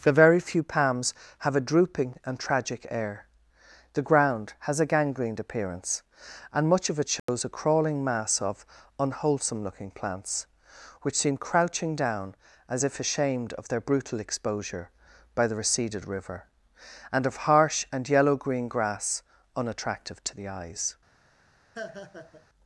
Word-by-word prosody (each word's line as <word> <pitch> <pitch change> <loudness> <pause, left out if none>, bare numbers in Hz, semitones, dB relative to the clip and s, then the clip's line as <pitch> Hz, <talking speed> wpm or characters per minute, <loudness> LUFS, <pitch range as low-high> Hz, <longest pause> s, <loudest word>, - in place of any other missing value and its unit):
The 150 - +7
very 160 +4 +10
few 175 -1 -1
palms 130 -5 +2 0.3
have 145 -2 0
a 140 - +4
drooping 145 -2 +2
and 130 -1 -6
tragic 125 -4 -1
air. 105 -3 -5 0.7
The 145 - 0
ground 140 -7 +4
has 145 +1 -1
a 160 - +4
gangrened 135 -7 +1
appearance, 95 -5 -4 0.5
and 150 +1 +2
much 185 +3 +4
of 170 -5 -2
it 145 - 0
shows 125 -1 -1
a - - -5
crawling 155 -2 +1
mass 115 -5 +1
of 100 0 -4 0.3
unwholesome 135 -4 0
looking 95 0 -10
plants, 95 0 -5 0.6
which 140 - -1
seem 145 -2 +3
crouching 170 0 +1
down 105 -10 -2 0.3
as 125 +2 -1
if 140 -1 -1
ashamed 130 -6 0
of - - -11
their 120 -3 -2
brutal 130 -5 -1
exposure 100 -4 -5 0.5
by 120 0 +4
the 110 - -4
receded 110 -2 +1
river, 95 -2 -8 0.7
and 130 +1 +1
of 135 - -3
harsh 155 0 +6
and 130 -2 -4
yellow 140 0 +6
green 125 -3 -3
grass, 105 -3 -1 0.3
unattractive - - -5
to - - -4
the 100 -1 -11
eyes. 90 -4 -5
130 Hz, 145 wpm, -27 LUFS, 110-145 Hz, 0.7 s, very